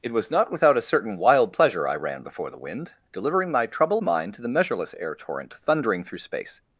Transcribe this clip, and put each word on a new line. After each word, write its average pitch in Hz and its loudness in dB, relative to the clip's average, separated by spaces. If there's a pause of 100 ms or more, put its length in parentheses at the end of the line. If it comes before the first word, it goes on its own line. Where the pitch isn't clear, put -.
It 120 -6
was 113 0
not 185 2
without 147 6
a 117 2
certain 113 -2
wild 131 6
pleasure 95 2
I 69 0
ran 71 -6
before - -8
the 67 -14
wind, 87 -10 (180)
delivering 170 -2
my 120 2
trouble 175 0
mind 85 0
to - -16
the 117 -6
measureless 120 -2
air 80 -6
torrent 69 -10
thundering 117 0
through 90 -10
space. - -10 (200)